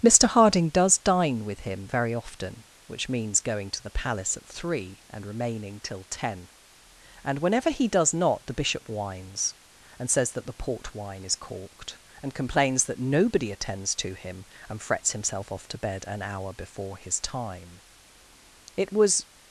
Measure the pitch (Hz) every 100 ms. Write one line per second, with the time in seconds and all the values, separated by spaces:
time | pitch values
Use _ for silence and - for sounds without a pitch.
0 | 233 - 240 240 220 190 165 185 190 -
1 | - 180 165 117 104 101 - 95 98 123
2 | 117 117 - - 92 113 - - - 123
3 | - 127 107 101 - 107 98 - - -
4 | 143 107 92 - - - 170 151 92 98
5 | - 107 101 110 120 113 101 104 - 95
6 | 95 - 123 95 90 - - - - -
7 | - - 139 139 175 226 330 - 233 190
8 | 156 165 175 104 - 113 139 - - 107
9 | 101 92 92 95 - - - - - -
10 | 127 - 123 123 - - - 117 - 107
11 | 101 95 95 - - 101 95 - - -
12 | - - 139 - 127 151 139 131 - -
13 | 127 143 233 - 107 98 - 98 98 -
14 | 95 92 92 92 95 - - 107 - 104
15 | - 107 - 98 101 95 - - 107 95
16 | 95 101 98 98 95 92 92 - 98 98
17 | 92 - - 131 113 90 87 87 - -
18 | - - - - - - - - 190 208
19 | 208 - - - -